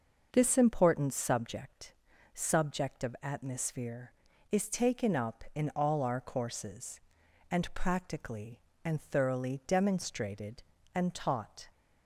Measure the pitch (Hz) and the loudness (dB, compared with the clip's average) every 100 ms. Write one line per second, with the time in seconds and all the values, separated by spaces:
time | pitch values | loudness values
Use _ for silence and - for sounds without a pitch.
0 | _ _ _ 254 247 - 240 - 175 151 | _ _ _ 4 4 6 6 8 6 6
1 | 139 - - 123 117 - - _ - _ | 0 0 0 0 0 -10 -12 _ -20 _
2 | _ - - - - 170 151 - 135 - | _ -20 -20 -8 2 2 2 -2 -4 -2
3 | 127 - 143 143 135 123 - - 120 117 | -6 -4 -6 -6 -6 -6 -6 -6 -8 -8
4 | 123 _ _ _ _ 208 - - 247 247 | -14 _ _ _ _ -2 -2 0 0 2
5 | 226 151 113 - - 147 151 - 147 156 | 2 2 0 -4 -10 -4 -2 0 0 2
6 | 127 123 - 127 117 - 107 98 - - | 0 -2 -4 -4 -4 -6 -12 -12 -14 -16
7 | _ _ _ _ _ 180 175 - 190 180 | _ _ _ _ _ -2 -2 0 2 2
8 | - 156 - 110 110 120 _ _ 165 156 | -2 -10 -8 -10 -10 -16 _ _ -4 -4
9 | - 143 131 127 127 139 - 185 202 185 | 0 0 2 0 -4 -6 0 2 2 0
10 | - - 104 101 104 120 - _ _ 180 | -4 -6 -6 -6 -12 -12 -20 _ _ -2
11 | 180 - - 123 101 - - _ _ _ | -2 -2 -2 -2 -4 -18 -20 _ _ _